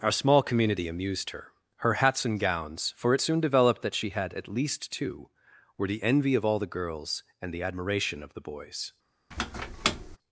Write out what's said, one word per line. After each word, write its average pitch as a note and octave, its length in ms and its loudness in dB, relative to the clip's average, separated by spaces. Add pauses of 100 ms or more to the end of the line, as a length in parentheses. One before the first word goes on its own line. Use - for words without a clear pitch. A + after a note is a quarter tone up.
Our G#2+ 100 2
small C#3 300 6
community G#2+ 460 2
amused F2+ 420 -4
her. - 220 -12 (260)
Her A#2 180 0
hats C3 300 2
and A2 140 0
gowns E2 580 -2
(for B2 160 2
it C3+ 80 2
soon D#3+ 220 0
developed B2+ 400 4
that G#2+ 140 -4
she G2+ 160 -4
had F#2+ 220 -4
at F#2+ 140 -6
least C3 460 -4
two), - 360 -6 (480)
were F#2+ 120 0
the G#2+ 140 -2
envy C3+ 320 4
of G#2+ 100 2
all G#2+ 120 4
the F#2+ 160 -2
girls, E2 520 -6 (160)
and F2+ 120 -6
the E2+ 100 -4
admiration F2+ 600 -2
of C#2 100 -16
the - 140 -12
boys. D2 460 -10 (1400)